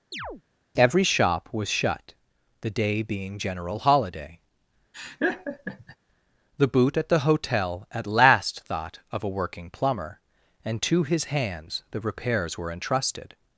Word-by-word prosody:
Every 125 +10 +6
shop 90 - +3
was 105 -3 -3
shut, - - -1 0.5
the 115 - -4
day 105 0 0
being 100 -2 -6
general 95 +1 -5
holiday. 90 - +2 2.2
The 140 -2 +4
boot 130 +4 +3
at 160 0 0
the 170 -2 +4
hotel 110 - 0
at 115 -2 -7
last 115 +5 +6
thought - - -8
of - - -6
a - - -1
working 90 -3 -6
plumber, 135 -2 -3 0.4
and 110 0 -4
to 170 +2 +3
his 160 0 0
hands 100 - -4
the - - -5
repairs 110 -10 -2
were 85 -1 -6
entrusted. 130 +10 -2
110 Hz, 130 wpm, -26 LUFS, 90-135 Hz, 2.2 s, Every